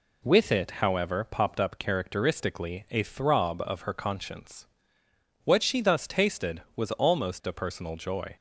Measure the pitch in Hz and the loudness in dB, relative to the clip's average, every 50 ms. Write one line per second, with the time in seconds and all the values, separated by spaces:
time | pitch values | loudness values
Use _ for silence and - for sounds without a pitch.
0 | _ _ _ _ _ 120 165 113 113 - 113 98 87 - - - - 98 92 90 | _ _ _ _ _ 6 6 6 6 6 2 2 2 -2 -2 2 2 2 4 2
1 | 87 87 90 95 113 - - - 107 98 - - 98 - - _ - - 98 92 | 0 0 -2 -2 -2 -4 0 2 2 2 2 0 -2 -2 -2 _ -2 -2 0 0
2 | 90 - - 101 110 151 160 - - 98 - - 87 85 87 90 - _ - 113 | -2 -2 -2 0 0 0 0 0 -4 -4 -4 -4 -6 -6 -6 -8 -10 _ -2 -2
3 | 101 - - - 131 147 147 120 90 85 85 85 - - 98 - - - 98 - | -2 -2 -6 -2 0 2 4 4 2 0 -2 -4 -4 -6 -6 -4 -4 -6 -6 -4
4 | - 101 101 98 - - 87 85 - - - - - _ _ _ _ _ _ _ | -4 -4 -4 -4 -8 -12 -12 -14 -14 -18 -20 -20 -20 _ _ _ _ _ _ _
5 | _ _ _ _ _ _ _ _ _ 143 175 220 - - - 254 214 196 170 147 | _ _ _ _ _ _ _ _ _ 4 4 4 4 0 -2 2 2 2 2 2
6 | - - - - 202 208 - - - 87 82 82 - _ _ - 113 104 110 - | -2 -2 0 2 2 2 0 -2 -6 -6 -6 -8 -12 _ _ -4 -2 -2 0 2
7 | 131 156 180 160 107 90 90 - - 110 104 - 95 90 - - 92 82 82 82 | 4 2 4 2 0 -4 -4 -4 -6 -8 -6 -4 -6 -6 -6 -6 -8 -8 -8 -6
8 | - 92 95 95 85 - - _ | -6 -6 -6 -4 -6 -8 -12 _